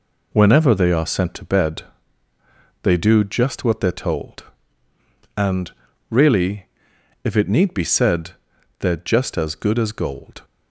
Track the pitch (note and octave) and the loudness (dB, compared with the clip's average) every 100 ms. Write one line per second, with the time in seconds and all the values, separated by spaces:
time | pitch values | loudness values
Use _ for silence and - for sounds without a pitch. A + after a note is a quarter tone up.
0 | _ _ _ G#2+ G#2 C#3 D#3 F#2+ F2 E2+ | _ _ _ 2 4 4 4 2 2 2
1 | E2 - F2+ - F2 G2 D#2+ D#2 - _ | -2 -4 -4 -6 -2 0 0 -4 -16 _
2 | _ _ _ _ _ _ _ _ G2+ F2 | _ _ _ _ _ _ _ _ 0 2
3 | G2 A2 G2+ - C3+ - A#2+ G#2+ F#2 - | 4 2 2 -2 -2 -2 -4 0 -2 -2
4 | F2+ D2+ - - - _ _ _ _ _ | -6 -6 -8 -18 -20 _ _ _ _ _
5 | _ _ _ - G2+ F#2 F2 _ _ _ | _ _ _ -4 -2 -2 -6 _ _ _
6 | _ A2 D3+ G#2 F2+ G2+ - _ _ _ | _ 2 4 2 0 -4 -14 _ _ _
7 | _ _ A2 G#2 F2 A#2+ G3 - E2 - | _ _ -2 0 2 2 0 -2 -4 0
8 | A#2+ E2+ E2 - _ _ _ _ F#2+ E2+ | 0 0 -6 -20 _ _ _ _ -2 -2
9 | - A2+ C3 - D#2+ - G#2 A2+ G#2+ - | 0 -2 0 -4 -6 -4 -2 -2 -4 -4
10 | D#2 C2+ - - _ _ _ | -6 -6 -14 -20 _ _ _